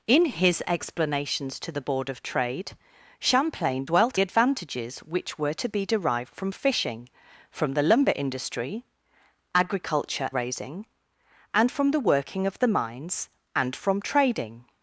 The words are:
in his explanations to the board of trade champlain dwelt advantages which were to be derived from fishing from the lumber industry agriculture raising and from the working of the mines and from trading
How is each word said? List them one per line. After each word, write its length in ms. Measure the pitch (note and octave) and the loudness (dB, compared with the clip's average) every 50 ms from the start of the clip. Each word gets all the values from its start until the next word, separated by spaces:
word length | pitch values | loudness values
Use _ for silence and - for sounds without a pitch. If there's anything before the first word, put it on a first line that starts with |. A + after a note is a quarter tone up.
| _ | _
in 180 | - A#3 D#4+ F4 | 4 4 6 6
his 380 | D4 - D3+ F3+ F3+ E3+ - - | 2 2 2 2 2 2 2 -2
explanations 920 | - F3 E3 - - _ - D#3+ D3 D3 C#3+ C#3+ - - - C#3 C3+ - - | -2 -2 -2 -4 -8 _ -2 0 0 0 -2 -2 -4 -4 -4 -4 -6 -6 -8
to 120 | - - | -10 -6
the 100 | C#3+ C#3+ | -6 -6
board 280 | C3 - C3+ C3 C3 C#3 | -2 -2 -2 -2 -2 -4
of 140 | C3 - - | -6 -8 -10
trade 500 | - - C#3+ B2 B2 B2+ D#3+ G3 - - _ _ _ _ - - - - _ | -4 -2 0 0 0 -2 -6 -8 -10 -14 _ _ _ _ -20 -20 -20 -18 _
champlain 680 | - - - B3 D4+ E4 - - F3 C#3 C3 C3 C#3 | 0 2 4 4 4 2 -2 0 0 0 0 0 0
dwelt 340 | C3+ E3 F3 A3 B3+ - F#3 | 2 4 4 4 4 2 0
advantages 800 | G3 F3+ - A3+ A#3+ C4 C#4 - F3 - - B2+ A#2 A#2+ C3 - | 0 2 4 4 4 4 2 0 -4 -8 -6 -6 -6 -6 -8 -12
which 380 | - D#3 D#3+ F3+ - - - | -10 -4 -4 -4 -4 -4 -6
were 160 | - D3+ D3 E3 | -2 -2 -2 0
to 160 | - - A3+ | -2 -4 -2
be 160 | - G#3 G3 | 0 -2 0
derived 480 | - A3+ G#3 F3+ C#3+ A#2+ A#2+ B2+ - _ | 0 0 0 2 2 0 0 -2 -6 _
from 180 | - F#3+ G3 | -4 -4 -4
fishing 560 | F#3+ - - C#4 - - - C#3 A2+ A2+ B2 - _ _ _ - - - - _ | -4 0 0 0 0 0 -4 -4 -6 -8 -12 -18 _ _ _ -20 -20 -20 -20 _
from 240 | _ - D#3+ C3+ C3+ | _ -2 -2 0 2
the 80 | D3 | 2
lumber 300 | C#3+ E3 G#3+ C4+ C#4 G#3 - | 4 4 6 6 6 2 2
industry 720 | - C#3+ C3+ B2+ C3 - - - B2+ A#2+ C#3 F#3 A#3 - _ _ _ _ _ _ _ _ _ _ _ _ _ - | 2 -2 -2 -2 -4 -8 -6 -4 -4 -4 -4 -6 -8 -10 _ _ _ _ _ _ _ _ _ _ _ _ _ 0
agriculture 760 | F3+ F3+ F3 G#3 F3+ - - D#3 D3 - - - - C3+ - | 0 2 2 0 -4 -2 0 0 0 0 -2 -4 -4 -4 -2
raising 520 | - C3 A#2+ B2 B2+ - A2+ A#2 D3+ F#3+ A3 _ _ _ _ _ _ _ _ _ _ _ _ _ - | -2 -2 -2 -2 -6 -8 -8 -10 -10 -12 -12 _ _ _ _ _ _ _ _ _ _ _ _ _ 2
and 160 | G#3 A#3 B3 | 2 2 2
from 220 | - - C#4 C#4+ | 2 2 2 2
the 80 | C#4 D4+ | 2 2
working 440 | A#3+ F#3+ D3 C#3 C#3 - - F#3+ F#3+ | 4 4 2 2 0 -2 -4 -2 -2
of 140 | F#3+ - - | -2 0 0
the 80 | B3 | 0
mines 640 | A#3 G3+ D3 A#2+ A2+ A#2 B2+ D3 F3 - - - _ _ _ _ _ _ | 2 2 0 -2 -4 -6 -10 -8 -8 -8 -8 -8 _ _ _ _ _ _
and 220 | D3 C3 B2+ B2+ | 0 0 0 -4
from 240 | - - G3+ F#3+ G3+ | -2 0 0 0 0
trading 640 | - - - C#4+ C#4 C4 A3 - A#2+ G#2+ A#2 A#2+ A#2+ _ _ _ | -2 0 2 2 2 4 2 -2 -6 -6 -10 -16 -20 _ _ _